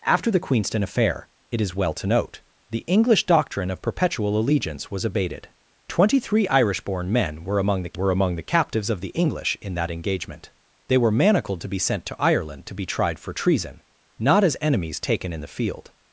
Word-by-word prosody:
After 230 - +3
the 185 - +4
Queenston 115 - 0
affair, 100 - 0 0.2
it 115 - -1
is 95 -4 -2
well 95 -5 0
to - - -6
note, - - 0 0.3
the 115 - -4
English 220 +5 +4
doctrine 145 - +2
of 95 - -6
perpetual 110 - 0
allegiance 110 - 0
was 100 +2 -4
abated. 95 -5 -3 0.4
Twenty 210 +10 +4
three 215 -4 +1
Irish 110 - +3
born 95 -1 -4
men 80 -10 0
were 100 +3 -1
among 100 -1 0
the 90 +1 -10
were 95 +1 0
among 95 -1 +1
the 85 - -9
captives 120 -10 +1
of 105 -6 -1
the 95 - -6
English 170 -2 -1
in 100 -3 -7
that 85 0 -2
engagement. 85 +1 -5 0.4
They 130 - +4
were 115 -3 +3
manacled 115 - +3
to - - -7
be 95 - -4
sent - - 0
to - - -6
Ireland 70 -3 0
to - - -10
be - - -5
tried - - -1
for - - -10
treason, - - 0 0.4
not 145 - +5
as 170 - +3
enemies 95 - 0
taken 90 -2 -2
in 80 - -7
the 75 - -10
field. - - -5
105 Hz, 205 wpm, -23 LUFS, 90-150 Hz, 0.4 s, not